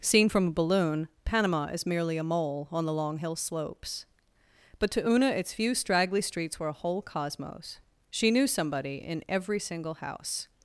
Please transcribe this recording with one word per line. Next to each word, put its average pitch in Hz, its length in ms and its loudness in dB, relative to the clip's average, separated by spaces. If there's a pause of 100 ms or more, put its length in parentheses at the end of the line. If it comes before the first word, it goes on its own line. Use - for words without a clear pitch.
Seen 214 260 6
from 190 200 4
a 165 40 0
balloon, 160 580 2 (160)
Panama 185 400 2
is - 200 -6
merely 170 300 0
a 156 80 -2
mole 151 480 -2
on 165 140 0
the 156 80 -2
long 156 240 -2
hill 165 180 -6
slopes. - 720 -8 (720)
But 208 140 0
to 233 120 0
Una 247 260 6
its - 240 -2
few 233 200 0
straggly 185 480 2
streets 165 400 -4
were 160 80 -2
a 147 60 -4
whole 180 260 -2
cosmos. - 800 -8 (300)
She 220 200 4
knew 254 160 6
somebody 139 500 -2
in 160 300 -6
every 196 320 -2
single 165 360 -6
house. - 540 -8 (160)